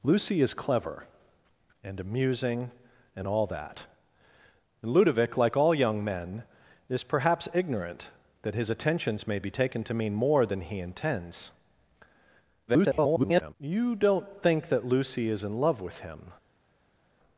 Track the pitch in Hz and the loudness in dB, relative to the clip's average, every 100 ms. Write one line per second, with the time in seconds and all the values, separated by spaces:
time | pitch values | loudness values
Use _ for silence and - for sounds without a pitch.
0 | 123 202 - 190 127 - - 120 82 - | 4 2 4 2 2 2 0 0 0 -12
1 | - _ _ _ _ _ _ _ 101 98 | -16 _ _ _ _ _ _ _ -12 -8
2 | 92 120 131 123 127 120 123 - - _ | -6 -2 0 0 -2 -2 -6 -12 -20 _
3 | _ - 98 107 104 82 76 - - _ | _ -8 -2 0 0 -4 -10 -14 -18 _
4 | _ _ _ _ - _ _ _ 110 147 | _ _ _ _ -20 _ _ _ 0 4
5 | 196 113 117 - 117 139 156 156 120 107 | 4 4 2 2 2 4 2 4 2 2
6 | 104 92 87 104 - _ _ _ _ 127 | -2 -4 -6 -10 -14 _ _ _ _ -6
7 | - 147 151 165 - 175 180 113 85 - | -2 0 2 0 0 -2 -2 -4 -4 -10
8 | - - _ _ 107 110 110 113 151 165 | -16 -20 _ _ -4 -2 -2 0 0 0
9 | - 107 - 101 98 113 131 117 110 117 | -2 -4 -4 -4 -4 0 0 0 -4 -2
10 | 110 104 131 147 110 95 80 101 90 90 | -2 0 2 4 2 0 -4 -8 -8 -6
11 | 156 113 87 - - _ _ _ _ _ | -4 -4 -6 -12 -14 _ _ _ _ _
12 | - _ _ _ _ _ - 123 196 135 | -20 _ _ _ _ _ 2 4 6 4
13 | 143 165 120 175 76 - 143 196 240 220 | 2 2 4 2 2 -10 -4 -2 -2 2
14 | 202 190 - - 175 160 - 127 123 127 | 2 2 -2 0 2 2 2 0 2 2
15 | 135 - 113 107 101 110 151 123 90 - | 2 -2 -2 -2 -4 0 0 0 -6 -10
16 | 85 80 87 - _ _ _ _ _ _ | -14 -14 -18 -20 _ _ _ _ _ _
17 | _ _ _ | _ _ _